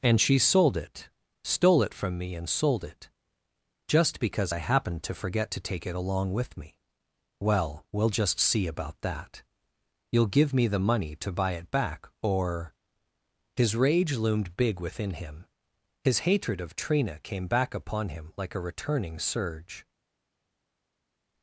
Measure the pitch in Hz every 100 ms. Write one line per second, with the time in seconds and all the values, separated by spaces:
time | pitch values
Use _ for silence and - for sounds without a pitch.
0 | 123 113 - 135 - 190 165 85 - -
1 | - _ _ _ - - 180 165 104 -
2 | 95 90 90 85 82 - 151 117 76 -
3 | - _ _ _ _ _ _ _ - 156
4 | 165 - 113 - 95 85 78 135 - 82
5 | - 95 92 104 110 - - 92 - 87
6 | 92 95 95 98 123 - 73 _ _ _
7 | _ _ _ _ 101 104 80 76 _ 104
8 | 110 107 101 - - 113 87 78 76 -
9 | 98 82 - - _ _ _ _ _ _
10 | _ 117 113 135 151 127 117 98 98 117
11 | 80 76 104 87 92 85 87 139 104 76
12 | - _ 107 95 90 85 82 _ _ _
13 | _ _ _ _ _ - 117 113 135 170
14 | 170 127 110 107 92 - 123 95 85 -
15 | 104 85 80 76 - _ _ _ _ _
16 | 127 120 175 202 160 92 87 - - 151
17 | 110 73 - 95 90 117 131 95 - 107
18 | 101 78 80 - 95 95 87 - - 147
19 | 90 82 - 123 90 80 82 - _ _
20 | _ _ _ _ _ _ _ _ _ _
21 | _ _ _ _